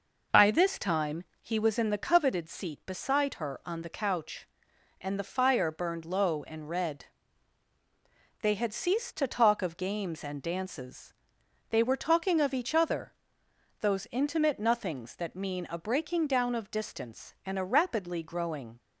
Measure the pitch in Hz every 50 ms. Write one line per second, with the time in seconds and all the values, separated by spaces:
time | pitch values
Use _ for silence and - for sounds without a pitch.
0 | _ _ _ _ _ _ - 208 208 208 214 294 359 381 - - - 202 165 156
1 | 151 151 151 165 180 _ _ _ _ - 226 220 208 220 214 - 226 214 208 208
2 | - - 339 349 - 269 202 175 165 - - - - 170 151 _ _ - 185 -
3 | - - 269 294 285 277 - - 160 143 135 - _ - 170 165 165 160 - -
4 | 214 202 190 170 151 - - - - _ _ _ _ _ _ _ _ _ _ _
5 | - 190 196 196 196 - - - 254 262 262 220 175 160 156 - 175 170 170 165
6 | 160 165 180 196 202 180 160 151 - - 156 156 151 147 170 180 180 160 143 143
7 | - _ _ _ _ _ _ _ _ _ _ _ _ _ _ _ _ _ _ _
8 | _ _ _ _ _ _ _ _ - 214 208 190 240 214 - - - 349 381 466
9 | - - - - 294 - - - 240 208 208 - 196 170 165 - 180 190 208 214
10 | 202 180 160 - - 143 147 143 - 165 175 185 190 185 - - 127 127 123 -
11 | - - _ _ _ _ _ _ _ _ _ _ _ _ - 226 233 240 262 254
12 | - - 330 339 - 392 349 320 294 262 269 254 233 - - 320 330 269 165 131
13 | 107 - _ _ _ _ _ _ _ _ _ _ _ _ _ _ - 208 196 190
14 | - - - 247 285 294 - 330 302 311 - - 208 226 240 233 - 185 156 131
15 | 113 117 - - 175 143 - 180 196 196 185 185 175 - 165 170 _ 208 240 302
16 | 320 - 349 339 320 269 269 247 247 247 240 233 202 - - 214 220 - - -
17 | 131 117 110 - - - _ _ _ 190 196 196 185 185 220 285 349 - - 208
18 | 180 175 175 170 160 160 170 175 170 170 160 143 123 113 117 123 _ _ _ _